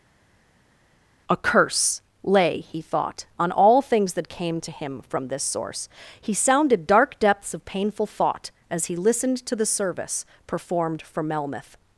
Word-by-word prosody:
A - - +3
curse 485 -1 +3 0.2
lay, 190 -4 +3
he 160 - -10
thought, 160 - -4
on 170 +1 +1
all 230 +8 +7
things 220 -9 +1
that 170 -3 -6
came 165 -2 -5
to 165 - -9
him 145 -5 -10
from 130 - -5
this 135 +1 -4
source. - - -4 0.3
He 220 - -4
sounded 260 - +4
dark 220 - +5
depths 200 -3 +2
of 165 - -10
painful 210 +2 -3
thought - - -3 0.2
as 170 -2 -1
he 175 - -6
listened 235 +6 +1
to 245 - -3
the 220 -1 -1
service 195 -6 -1 0.2
performed 165 -2 -3
for 165 - -7
Melmoth. 150 -3 -6
185 Hz, 155 wpm, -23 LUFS, 165-220 Hz, 0.3 s, all